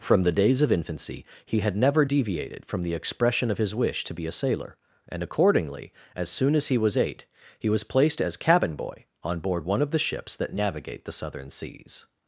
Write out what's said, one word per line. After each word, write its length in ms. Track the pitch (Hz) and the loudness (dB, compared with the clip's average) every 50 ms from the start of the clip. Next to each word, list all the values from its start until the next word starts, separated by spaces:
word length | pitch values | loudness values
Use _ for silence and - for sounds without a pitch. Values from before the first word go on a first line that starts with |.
From 220 | - - 113 95 92 | 4 4 4 6 6
the 80 | 87 | 4
days 320 | - 95 98 113 131 127 147 | 4 4 4 4 4 4 4
of 80 | 123 | 4
infancy 540 | 107 85 82 - 92 - - - - 67 - - - - _ | 2 0 0 -4 -6 -8 -6 -8 -8 -10 -12 -18 -20 -20 _
he 140 | - - 107 | -2 -2 0
had 180 | 95 110 90 | 0 0 2
never 280 | 104 120 139 143 156 143 | 4 2 4 4 4 2
deviated 640 | 123 139 143 120 107 90 76 69 - - - - | 2 2 0 0 0 -2 -4 -4 -8 -10 -14 -8
from 180 | - - 92 87 | -6 -4 -2 -2
the 100 | 85 82 | -2 -2
expression 580 | 82 - - - _ 120 120 117 - 127 117 | -2 -4 -6 -2 _ 0 0 2 0 -2 -2
of 60 | 104 | 0
his 180 | - 110 98 104 | 0 -2 -2 0
wish 300 | 113 123 85 - - - | -2 -2 -2 -2 -4 -8
to 80 | - 87 | -8 -8
be 120 | 85 82 | -6 -4
a 60 | 80 | -4
sailor, 460 | - - - 135 113 73 57 50 - _ _ _ _ _ _ - | -4 -2 -2 -2 -2 -2 -4 -12 -14 _ _ _ _ _ _ -10
and 120 | - 85 | -8 -8
accordingly, 720 | 87 87 - - 170 202 180 - 80 71 71 69 - - _ - - _ _ | -6 -4 0 2 2 4 4 2 0 -2 -8 -10 -12 -16 _ -20 -20 _ _
as 140 | - 90 - | -4 -4 -2
soon 260 | - - 131 139 156 | 0 2 2 2 2
as 120 | 151 143 | 2 2
he 100 | - 135 | 2 0
was 180 | 117 110 107 98 | 2 2 2 2
eight, 300 | 131 110 76 - - - _ _ _ - - - _ | 2 0 0 -4 -10 -18 _ _ _ -20 -20 -14 _
he 100 | - 107 | 0 0
was 140 | 107 107 - | 0 0 0
placed 380 | _ - 131 143 160 - - | _ 2 4 4 4 2 0
as 160 | - 87 85 | -2 -2 -2
cabin 400 | - - 160 170 175 - 87 78 | -2 4 4 4 4 4 0 -2
boy 280 | 71 - - - - _ _ _ _ - | -4 -6 -8 -8 -14 _ _ _ _ -4
on 180 | 85 87 85 | -4 -4 -2
board 240 | 78 95 90 87 73 | 0 -2 -2 -2 0
one 160 | 85 98 113 | 0 0 0
of 100 | 147 143 | 0 0
the 80 | 156 151 | 0 -2
ships 380 | - - - - - - - | -2 -2 -4 -6 -6 -8 -4
that 160 | - - - - | -4 -4 -4 -2
navigate 500 | 101 104 101 76 78 67 69 58 - _ | -2 -2 0 -2 -4 -8 -10 -12 -10 _
the 80 | - | -8
Southern 400 | - - 87 76 71 71 67 67 | -6 -6 -6 -6 -8 -8 -10 -10
Seas. 540 | - - - - - - - - - - - _ _ _ _ | -8 -8 -10 -10 -12 -14 -14 -14 -14 -14 -14 _ _ _ _